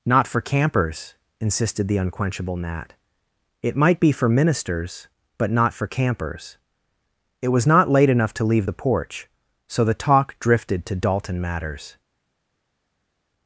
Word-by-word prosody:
"Not 130 +2 +4
for 120 - -2
campers," 140 - -1 0.3
insisted 105 -1 -1
the 105 0 0
unquenchable 95 -1 -4
Nat, 85 -2 -9 0.7
"It 120 - -3
might 165 +5 +4
be 160 -3 +5
for 130 -2 0
ministers, 115 - 0 0.3
but - - -1
not 115 0 +2
for 105 - -5
campers." 125 +2 -5 0.9
It 125 - 0
was 125 0 +2
not 170 +2 +6
late 140 0 +6
enough 115 -5 +2
to 110 - -2
leave 110 -2 +2
the 105 +1 -4
porch, - - -4 0.4
so 120 - 0
the 110 0 +1
talk 140 +1 +2
drifted 110 -6 0
to 105 - -6
Dalton 95 0 -2
matters. 80 -4 -8
110 Hz, 145 wpm, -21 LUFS, 95-130 Hz, 0.9 s, not